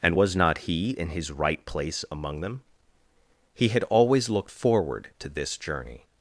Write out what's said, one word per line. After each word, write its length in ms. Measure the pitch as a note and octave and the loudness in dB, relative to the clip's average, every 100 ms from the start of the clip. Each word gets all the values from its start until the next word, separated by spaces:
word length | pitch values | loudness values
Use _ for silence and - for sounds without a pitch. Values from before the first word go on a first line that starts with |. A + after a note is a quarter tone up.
And 140 | F2 | 4
was 220 | E2+ G2 | 4 4
not 240 | F#2 E2+ D2+ | 4 2 2
he 320 | - E2 G#2+ | -2 -2 -2
in 180 | C3 E2 | -4 -4
his 220 | D#2+ D2 | -4 -6
right 340 | C#2+ D2+ D#2 | -2 -2 -2
place 400 | - D#2 D2+ - - | -6 -4 -4 -6 -8
among 300 | D2+ D2 D2+ | -8 -6 -6
them? 200 | F#2 C3 _ _ _ _ _ _ _ _ _ | -8 -10 _ _ _ _ _ _ _ _ _
He 160 | - A#2+ | 0 2
had 140 | A2+ | 2
always 440 | F#2+ A2 A#2+ C3+ A2+ | 4 4 6 4 2
looked 220 | G#2 - | -2 -2
forward 580 | - B2 A2+ D#2 A1 - _ | 0 2 4 2 -6 -10 _
to 100 | D2 | -10
this 280 | C#2+ C#2+ - | -8 -8 -8
journey. 500 | - D2 B1 A#1+ _ _ | -6 -8 -8 -16 _ _